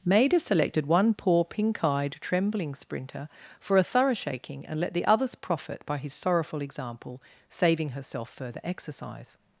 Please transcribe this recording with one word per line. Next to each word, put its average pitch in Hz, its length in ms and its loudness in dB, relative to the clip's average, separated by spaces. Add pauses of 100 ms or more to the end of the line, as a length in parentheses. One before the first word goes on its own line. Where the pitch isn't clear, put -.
Maida 240 360 6
selected 156 480 2
one 196 260 4
poor 170 320 2
pink 214 380 -2
eyed, 143 380 0
trembling 190 520 -2
sprinter 139 560 -10 (300)
for - 180 2
a 190 60 6
thorough 254 320 2
shaking 139 500 -8
and 156 140 -4
let 165 160 -2
the 170 100 0
others 226 300 4
profit - 500 -6
by 147 140 -4
his 135 140 -6
sorrowful 165 480 0
example, 131 600 -8 (280)
saving 160 400 2
herself 127 380 -6
further 120 360 -10
exercise. 123 720 -8 (240)